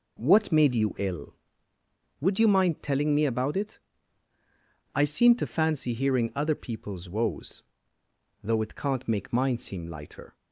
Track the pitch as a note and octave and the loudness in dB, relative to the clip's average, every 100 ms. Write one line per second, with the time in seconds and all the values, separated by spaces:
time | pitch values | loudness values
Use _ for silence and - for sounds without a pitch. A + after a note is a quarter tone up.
0 | _ - B2 G#3 - D#3 D3 A#2+ G#2+ - | _ -6 2 4 4 4 4 2 0 0
1 | G2 E2+ C#2 _ _ _ _ _ _ _ | -2 -2 -8 _ _ _ _ _ _ _
2 | _ _ D#3+ G3 A3 F#3+ F#3 D3+ - C#3 | _ _ -2 2 2 4 2 0 -2 0
3 | D3+ D3 D3 A#2+ C3 F3 G#3 - _ _ | 2 2 0 0 -2 -2 -6 -12 _ _
4 | _ _ _ _ _ _ _ _ _ - | _ _ _ _ _ _ _ _ _ 0
5 | D3 - A#3+ A#3+ C#3+ - D#3+ D3+ - A#2 | 0 4 4 4 0 0 0 0 -2 -2
6 | C3+ B2+ A#2 C#3 D3+ C#3+ - A2+ - F#2 | 0 2 0 -2 -2 -2 -4 -6 -6 -8
7 | F2 G2 A#2 D2+ - - _ _ _ _ | -6 -2 -2 -2 -10 -12 _ _ _ _
8 | _ _ _ _ G2+ A2+ G#2+ - C#3+ C3+ | _ _ _ _ -2 -2 -2 -4 -2 -2
9 | - G#2 - A#2+ C3+ A#2 - F#2 E2 D#2 | -2 -2 0 -2 0 -2 -2 -4 -6 -8
10 | D2+ - - _ _ | -10 -14 -16 _ _